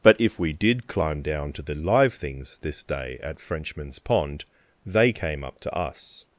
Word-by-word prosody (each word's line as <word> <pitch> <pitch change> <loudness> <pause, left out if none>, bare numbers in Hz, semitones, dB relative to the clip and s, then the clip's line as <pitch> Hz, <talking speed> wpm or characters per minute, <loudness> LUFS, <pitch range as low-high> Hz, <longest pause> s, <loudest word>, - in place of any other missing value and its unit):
But 110 +1 +10
if 115 -5 +2
we 80 -3 +1
did 115 +9 +2
climb 75 -2 0
down 75 0 -3
to 75 - -8
the 75 +1 -5
live 115 - +5
things 65 -2 -7
this - - -4
day 65 -2 -5
at - - -7
Frenchman's 75 -3 -6
Pond, 75 0 0 0.4
they 110 +5 +6
came 75 -8 -4
up 65 - -11
to - - -5
us. - - -5
75 Hz, 190 wpm, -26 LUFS, 70-110 Hz, 0.4 s, But